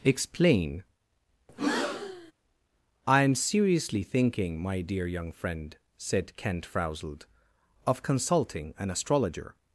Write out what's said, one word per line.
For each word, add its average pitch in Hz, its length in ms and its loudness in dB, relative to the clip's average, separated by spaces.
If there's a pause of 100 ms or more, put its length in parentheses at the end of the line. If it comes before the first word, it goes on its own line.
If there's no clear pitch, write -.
"Explain." 110 800 2 (2250)
"I 135 160 6
am 135 140 4
seriously 175 680 2
thinking, 104 580 0
my 95 220 -2
dear 92 240 -2
young 85 260 -4
friend," 80 440 -8 (200)
said - 400 -2
Kent 87 300 -4
frowsled, 80 640 -6 (580)
"of 131 180 0
consulting 123 760 0
an 98 120 -4
astrologer." 90 680 -2 (200)